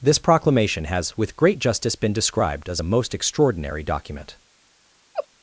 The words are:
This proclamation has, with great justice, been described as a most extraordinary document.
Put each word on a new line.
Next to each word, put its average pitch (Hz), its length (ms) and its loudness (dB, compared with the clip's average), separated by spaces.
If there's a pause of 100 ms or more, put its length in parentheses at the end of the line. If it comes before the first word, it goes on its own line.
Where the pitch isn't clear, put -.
This 147 140 4
proclamation 131 680 2
has, 87 300 -4
with 110 220 -4
great 175 220 4
justice, 117 360 -2
been 107 180 -2
described 87 560 -2
as 90 120 -6
a 80 60 -4
most 113 280 0
extraordinary 82 720 -2
document. 73 560 -6 (1040)